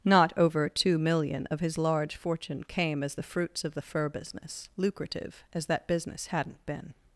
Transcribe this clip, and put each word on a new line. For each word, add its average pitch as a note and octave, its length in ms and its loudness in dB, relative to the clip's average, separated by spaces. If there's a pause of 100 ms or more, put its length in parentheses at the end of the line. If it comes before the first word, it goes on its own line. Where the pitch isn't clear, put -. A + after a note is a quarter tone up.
Not F#3 320 8
over D#3 320 4
two E3+ 300 2
million D#3 520 2
of D#3 120 -2
his E3 160 -2
large D#3+ 400 0
fortune E3 460 -4
came D#3 400 -2
as C#3+ 140 -4
the - 80 -8
fruits - 420 -4
of D3+ 100 -4
the D3 60 -4
fur D3+ 280 -2
business, - 680 -10
lucrative - 760 -4
as E3 140 -4
that - 200 -2
business - 400 -2
hadn't - 380 -4
been. D3 280 -8 (240)